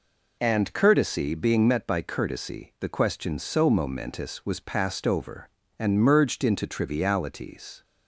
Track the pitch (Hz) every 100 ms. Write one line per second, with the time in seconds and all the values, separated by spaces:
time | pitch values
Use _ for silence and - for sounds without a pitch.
0 | _ _ _ _ 120 107 101 - 202 180
1 | 98 - 71 80 113 113 113 120 - 87
2 | 82 - 110 65 - 53 - _ 95 -
3 | 113 - 92 76 - 156 156 101 69 64
4 | 60 - 69 - - 92 - 107 95 -
5 | 123 90 - - - _ _ - 110 101
6 | 123 151 139 - 123 101 - - 80 73
7 | 95 98 73 - - - - - _ _